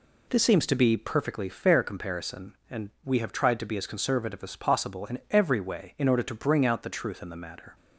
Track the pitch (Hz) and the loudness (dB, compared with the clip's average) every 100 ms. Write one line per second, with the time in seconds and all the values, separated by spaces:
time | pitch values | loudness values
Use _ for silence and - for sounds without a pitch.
0 | _ _ _ 247 - 190 - 127 120 113 | _ _ _ 0 6 4 4 4 4 4
1 | - 151 - - 95 - 185 151 - 98 | 0 -2 -2 -6 -8 0 4 4 2 -6
2 | 101 90 - 101 95 _ _ 120 104 _ | -6 -6 -6 -10 -14 _ _ -10 -10 _
3 | 135 127 110 - 127 117 107 104 - 104 | -2 0 0 0 2 2 -4 -6 -6 -6
4 | - 131 110 101 95 - - 131 104 95 | -2 -2 -2 -8 -12 -4 0 0 0 -8
5 | 101 123 _ 214 170 120 92 85 - - | -8 -10 _ 2 4 0 -2 -8 -10 0
6 | 139 123 - 110 139 151 127 117 131 - | 2 2 0 -2 2 2 2 0 -4 -6
7 | 117 92 90 85 85 85 - - _ | -6 -8 -10 -10 -12 -16 -20 -20 _